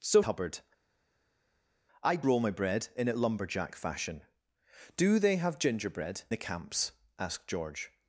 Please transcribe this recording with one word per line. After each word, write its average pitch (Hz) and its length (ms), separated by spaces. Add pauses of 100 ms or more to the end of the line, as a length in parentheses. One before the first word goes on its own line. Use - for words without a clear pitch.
"So 208 200
Hubbard; 92 400 (1400)
"I'd 160 200
roll 127 160
my 113 100
bread 98 460
in 123 140
it 117 80
lumberjack 101 580
fashion." 78 480 (720)
"Do 208 240
they 202 160
have 170 240
gingerbread 98 720
the 113 60
camps?" - 560 (260)
asked - 280
George. 80 440 (180)